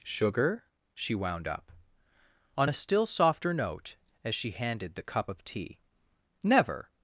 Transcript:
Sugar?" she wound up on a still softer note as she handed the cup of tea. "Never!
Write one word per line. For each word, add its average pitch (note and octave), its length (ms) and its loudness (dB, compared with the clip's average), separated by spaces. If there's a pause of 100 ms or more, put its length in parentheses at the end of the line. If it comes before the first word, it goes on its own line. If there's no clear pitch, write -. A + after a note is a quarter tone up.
Sugar?" B2 600 0 (300)
she - 220 -4
wound F2 320 -4
up - 240 -6 (880)
on C#3 100 4
a D3 60 0
still G#3 320 2
softer E3+ 480 2
note G#2 440 -4 (260)
as A2+ 100 -2
she A2 180 -4
handed A2 440 -4
the - 80 -8
cup - 280 -2
of F#2+ 140 -10
tea. - 360 -8 (640)
"Never! F#3+ 460 4 (140)